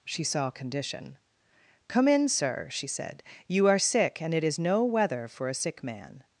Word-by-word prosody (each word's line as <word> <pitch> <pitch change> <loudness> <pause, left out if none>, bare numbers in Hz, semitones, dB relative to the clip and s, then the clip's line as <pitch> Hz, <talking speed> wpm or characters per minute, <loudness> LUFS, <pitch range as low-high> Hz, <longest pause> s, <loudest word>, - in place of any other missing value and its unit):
She 165 - -5
saw 140 -3 -1
condition. 135 +1 -8 0.7
"Come 250 +4 +3
in, 285 0 +5
sir," 270 0 0
she - - -5
said. - - -7 0.3
"You 195 +1 +4
are 195 0 +6
sick 195 0 +2
and 160 +1 -4
it 160 0 0
is 155 -2 0
no 185 +7 +1
weather 210 - 0
for 130 +3 -8
a 130 - -3
sick 155 +4 -4
man." 125 +2 -12
165 Hz, 190 wpm, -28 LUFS, 135-210 Hz, 0.7 s, are